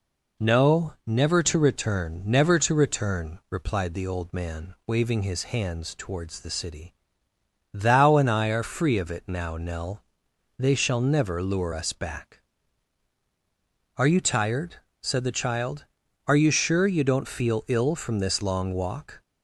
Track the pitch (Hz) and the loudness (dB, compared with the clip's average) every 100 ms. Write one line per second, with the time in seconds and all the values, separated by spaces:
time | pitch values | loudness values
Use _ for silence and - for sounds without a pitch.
0 | _ _ _ _ 110 120 143 160 160 - | _ _ _ _ 2 6 6 4 0 -8
1 | - 113 151 175 160 165 147 - 113 98 | -2 2 4 2 2 4 4 2 -2 -2
2 | 82 85 101 127 156 170 - 151 143 - | -2 -6 0 2 4 2 2 2 2 0
3 | 104 92 80 82 _ - - 104 92 87 | -2 -2 -4 -10 _ -6 -2 -2 -2 -4
4 | 92 90 87 90 85 80 85 - - 117 | -4 -4 -4 -6 -6 -8 -12 -12 -4 0
5 | 117 113 98 - - 123 95 85 80 - | 0 0 0 -4 -4 -4 -4 -4 -10 -12
6 | - 92 85 - 85 - 90 - 87 _ | -8 -8 -8 -12 -10 -8 -8 -12 -18 _
7 | _ _ _ _ _ _ _ 101 110 127 | _ _ _ _ _ _ _ -2 4 6
8 | 147 151 131 110 110 110 117 - 165 110 | 8 6 4 2 0 -2 -4 -2 0 0
9 | 82 85 - 90 85 82 85 82 85 107 | -2 -8 -6 -6 -4 -6 -6 -6 -6 -10
10 | _ _ _ _ _ - 131 135 - 123 | _ _ _ _ _ -4 0 0 0 0
11 | 127 151 104 87 95 98 87 82 - - | 2 0 0 -2 -2 -2 -2 -4 -8 -8
12 | 87 76 - _ _ _ _ _ _ _ | -8 -10 -14 _ _ _ _ _ _ _
13 | _ _ _ _ _ _ _ _ _ - | _ _ _ _ _ _ _ _ _ 0
14 | 135 180 - 120 107 127 175 - _ _ | 2 2 2 -2 0 -2 -6 -14 _ _
15 | - 131 127 - 127 117 123 147 _ _ | -4 -2 -2 -4 -4 -4 -4 -8 _ _
16 | _ _ - 147 156 139 - 170 196 175 | _ _ 2 4 4 2 0 2 2 2
17 | 135 131 - - 120 110 - 120 131 170 | 2 0 -2 -4 -2 -2 0 0 0 -2
18 | - 107 95 - 101 92 92 92 90 131 | -4 -2 0 -2 -2 -2 -2 -2 -4 -6
19 | - - _ _ | -12 -20 _ _